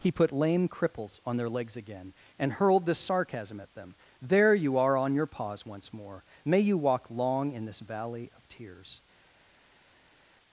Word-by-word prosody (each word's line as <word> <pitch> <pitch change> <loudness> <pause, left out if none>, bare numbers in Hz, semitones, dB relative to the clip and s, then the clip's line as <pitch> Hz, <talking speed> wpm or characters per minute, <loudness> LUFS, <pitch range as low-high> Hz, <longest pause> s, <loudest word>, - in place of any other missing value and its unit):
He 185 - +2
put 165 -1 +2
lame 160 +6 +2
cripples 115 - -5
on 120 0 -2
their 120 -1 -3
legs 120 0 -6
again, 95 -4 -15 0.2
and 135 -1 -1
hurled 190 -2 +4
this 170 - +2
sarcasm 120 - -3
at 100 - -20
them, 90 -1 -17 0.2
"There, 205 +10 +6
you 145 -9 0
are 135 +1 +4
on 135 +1 0
your 155 +2 0
paws 105 -6 -9
once 100 -3 -15
more; 100 -3 -15 0.2
may 180 +7 +4
you 205 -2 +3
walk 130 -6 0
long 130 +4 -1
in 115 -4 -9
this 105 -2 -11
valley 115 +2 -9
of - - -29
tears!" 95 -6 -17
125 Hz, 175 wpm, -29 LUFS, 110-160 Hz, 0.2 s, There